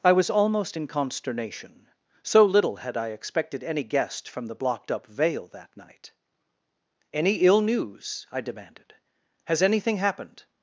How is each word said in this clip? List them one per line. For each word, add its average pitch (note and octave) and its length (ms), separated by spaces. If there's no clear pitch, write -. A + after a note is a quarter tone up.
I F#3 100
was F3+ 160
almost G#3 480
in D#3 120
consternation, A#2+ 1000
so A3 220
little F#3 320
had B2+ 180
I A2+ 140
expected B2 540
any D3+ 200
guest A#2+ 460
from A#2+ 180
the A2 80
blocked B2 360
up A2 160
vale A#2 400
that F2+ 280
night. - 360
"Any F3 240
ill F#3 240
news?" F#3 720
I C3 100
demanded. G#2 520
"Has D#3+ 160
anything G#3 360
happened?" F3+ 480